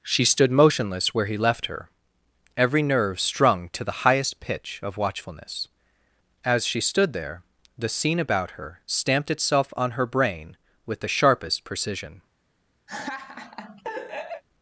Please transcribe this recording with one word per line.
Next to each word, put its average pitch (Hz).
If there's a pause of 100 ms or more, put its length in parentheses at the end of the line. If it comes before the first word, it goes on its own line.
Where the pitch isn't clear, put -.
She -
stood 131
motionless 127
where 107
he 107
left 117
her, - (680)
every 127
nerve 113
strung 95
to -
the -
highest 135
pitch -
of 98
watchfulness. - (800)
As 120
she -
stood 190
there, 82 (340)
the 113
scene 165
about 98
her -
stamped 139
itself 143
on 127
her 120
brain 95 (280)
with 110
the 104
sharpest -
precision. 95 (2500)